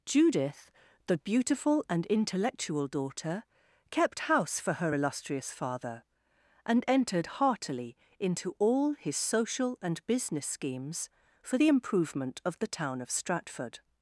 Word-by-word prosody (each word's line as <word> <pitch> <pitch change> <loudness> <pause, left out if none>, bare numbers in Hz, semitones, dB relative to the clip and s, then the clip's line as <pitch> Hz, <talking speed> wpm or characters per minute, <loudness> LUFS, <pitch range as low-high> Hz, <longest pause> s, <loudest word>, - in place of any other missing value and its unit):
Judith, 275 - +3 0.3
the 180 -3 +2
beautiful 270 - +2
and 170 -1 -1
intellectual 205 - 0
daughter, 150 - -4 0.5
kept 325 -2 +1
house 310 -2 +3
for 190 - 0
her 160 -2 0
illustrious 140 -1 -2
father, 125 -2 -6 0.6
and 235 +2 +3
entered 240 -10 +3
heartily 145 - -1 0.2
into 180 -1 -2
all 270 +8 +4
his 160 - -4
social 250 +2 +1
and 170 -2 -4
business 225 - 0
schemes 140 +3 -4 0.3
for 255 - 0
the 305 +3 +7
improvement 170 - +2
of 180 -1 -3
the 220 - -2
town 135 - -4
of 125 - -9
Stratford. - - -3
180 Hz, 130 wpm, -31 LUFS, -, 0.6 s, the